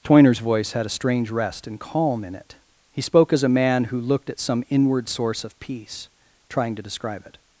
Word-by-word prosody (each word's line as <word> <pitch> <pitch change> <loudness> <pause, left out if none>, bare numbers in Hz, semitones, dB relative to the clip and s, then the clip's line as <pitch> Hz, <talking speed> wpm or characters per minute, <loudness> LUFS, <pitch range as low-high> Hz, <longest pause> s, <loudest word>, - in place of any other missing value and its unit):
Toyner's 140 -6 +8
voice 115 -2 -1
had 115 -2 -3
a - - -8
strange 120 +2 -1
rest 110 -8 -4
and 110 -1 -11
calm 150 -8 -2
in 95 -1 -12
it. - - -19 0.4
He - - -7
spoke 165 +4 +5
as 150 -3 +2
a 135 - +3
man 130 -1 +3
who 125 +2 -5
looked 140 +3 -2
at - - -9
some 120 -2 -1
inward 135 -3 +2
source 115 0 -2
of 115 - -15
peace, 120 -6 -11 0.4
trying 115 -4 -3
to 110 - -11
describe 105 -1 -8
it. - - -22
120 Hz, 215 wpm, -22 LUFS, 110-135 Hz, 0.4 s, Toyner's